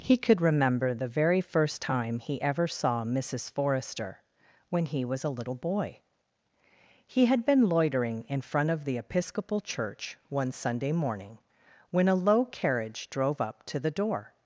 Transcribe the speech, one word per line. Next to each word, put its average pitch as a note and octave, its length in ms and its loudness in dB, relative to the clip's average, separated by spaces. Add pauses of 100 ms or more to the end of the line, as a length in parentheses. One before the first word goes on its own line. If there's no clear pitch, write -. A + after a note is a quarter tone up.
He B3+ 140 4
could G#3+ 240 4
remember C3 540 4
the B2 120 -4
very D#3 340 2
first D#3 380 0
time A#2 380 -2
he C#3 240 -4
ever C#3+ 260 0
saw A#2+ 360 -2
Missus B2 480 -4
Forrester, C3 680 -4 (540)
when E3+ 160 0
he C3 180 -2
was B2+ 180 -4
a D#3 60 -2
little B2 260 -6
boy. E3 440 -4 (1040)
He B3+ 220 4
had A#3+ 180 2
been C4 240 6
loitering C3 580 2
in C#3 140 -2
front D#3 300 0
of D#3 140 -4
the C3 120 -2
Episcopal F#3+ 640 -4
church - 560 -8 (100)
one C3+ 260 -2
Sunday B2 380 -2
morning, A2+ 460 -2 (540)
when F3+ 160 4
a F#3+ 80 4
low G#3 300 4
carriage A#2+ 680 -4
drove C#3 280 0
up A2 280 -4
to D3 120 -6
the D3+ 120 -2
door. F#3 420 -4 (120)